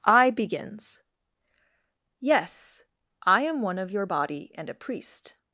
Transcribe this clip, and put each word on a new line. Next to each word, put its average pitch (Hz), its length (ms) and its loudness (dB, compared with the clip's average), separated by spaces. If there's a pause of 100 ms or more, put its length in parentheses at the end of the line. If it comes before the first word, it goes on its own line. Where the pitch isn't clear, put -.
I 247 280 6
begins. 214 720 -6 (1160)
Yes, - 640 -2 (400)
I 190 180 6
am 302 200 -2
one 185 160 -2
of 185 140 -6
your 202 140 -2
body 151 520 -2
and - 140 -10
a - 40 -10
priest. - 640 -10 (180)